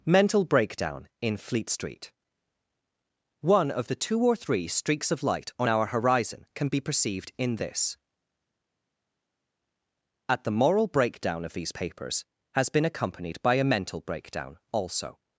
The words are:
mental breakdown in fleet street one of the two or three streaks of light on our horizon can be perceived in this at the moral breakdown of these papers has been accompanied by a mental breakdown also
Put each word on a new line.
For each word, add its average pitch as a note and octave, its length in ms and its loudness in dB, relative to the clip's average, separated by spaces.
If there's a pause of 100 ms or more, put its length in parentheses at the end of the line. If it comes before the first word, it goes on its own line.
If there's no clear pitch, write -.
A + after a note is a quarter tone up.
mental G3 400 6
breakdown E2+ 640 0 (140)
in G#2+ 160 0
fleet A2+ 320 -4
street - 420 -8 (1300)
one E3+ 280 4
of B2+ 160 -2
the - 80 -4
two A3 260 -2
or A#3+ 160 4
three G2 320 -2
streaks - 440 -2
of D#3+ 100 -2
light F2+ 380 0
on B2 100 2
our A2 200 2
horizon A#2+ 680 0
can C#3+ 140 -2
be C#3 100 0
perceived A2+ 580 -4
in B2 200 -2
this - 400 -6 (2250)
at B2+ 160 0
the A2+ 80 -2
moral E3+ 360 4
breakdown F2+ 580 0
of - 80 -10
these E2+ 180 -6
papers - 560 -8 (300)
has C3 140 0
been D#3 160 2
accompanied F2+ 580 -6
by B2 100 4
a C3+ 160 2
mental F#2+ 300 -2
breakdown D#2 580 -10 (140)
also F2+ 480 -6 (180)